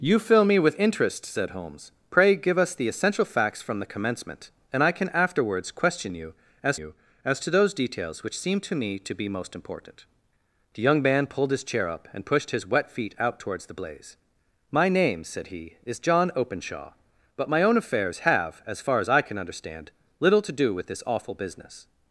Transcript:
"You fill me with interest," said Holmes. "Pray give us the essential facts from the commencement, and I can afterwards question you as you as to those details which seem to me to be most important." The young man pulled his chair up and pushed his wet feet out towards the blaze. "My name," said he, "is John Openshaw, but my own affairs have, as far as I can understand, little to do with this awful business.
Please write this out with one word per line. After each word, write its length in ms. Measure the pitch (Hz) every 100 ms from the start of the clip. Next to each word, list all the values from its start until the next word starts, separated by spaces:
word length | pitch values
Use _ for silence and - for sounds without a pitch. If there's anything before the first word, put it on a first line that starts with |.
"You 140 | 139 214
fill 280 | - 226
me 120 | 202 196
with 220 | 156 151
interest," 480 | 214 - 110 - -
said 240 | - 92
Holmes. 400 | 95 82 73 - _ _
"Pray 260 | - 196
give 220 | 196 180 180
us 160 | 175
the 140 | - 117
essential 360 | - 196 202
facts 380 | 208 - 107 -
from 160 | - 104
the 80 |
commencement, 640 | 95 104 110 117 - 71 - _ _
and 100 | 131
I 80 | 156
can 180 | 175 190
afterwards 600 | 170 180 - 110 92 -
question 460 | - 170 - 104
you 180 | 85 80 - _ _
as 160 | 135
you 180 | - 78 - _ _
as 160 | - 135
to 100 | -
those 240 | 180 202
details 480 | - 123 - 85 80
which 160 | 110 -
seem 220 | 180 196
to 160 | - 165
me 240 | 107 98
to 140 | -
be 140 | 95 104
most 280 | 95 87 87
important." 500 | - 85 - - _ _ _ _ _ _ _
The 80 | -
young 200 | 120 151
man 240 | 135 135 139
pulled 240 | - 139
his 140 | 135
chair 240 | - 117 87
up 200 | 82 -
and 180 | 98 -
pushed 220 | 143 -
his 120 | 123
wet 280 | 95 131 -
feet 240 | - 107 -
out 220 | 120 -
towards 260 | - 90 -
the 80 |
blaze. 420 | 87 85 73 - - _ _ _ _ _
"My 180 | 143 190
name," 360 | 185 165 85
said 240 | 80 - 82
he, 300 | 87 82 _
"is 140 | - 117
John 320 | 165 170 180 131
Openshaw, 560 | 123 90 - 78 73 _ _ _ _ -
but 140 | 139
my 140 | 156
own 120 | 202 233
affairs 440 | - 117 95 85
have, 420 | 170 123 82 -
as 160 | - 104
far 200 | - 120
as 80 | 101
I 120 | 139
can 180 | - 104
understand, 520 | 87 - 87 80 73 _ _ _
little 220 | 185 208
to 100 | 202
do 200 | 139 131
with 140 | 90 -
this 160 | - -
awful 280 | 113 -
business. 540 | 98 98 - - - - _ _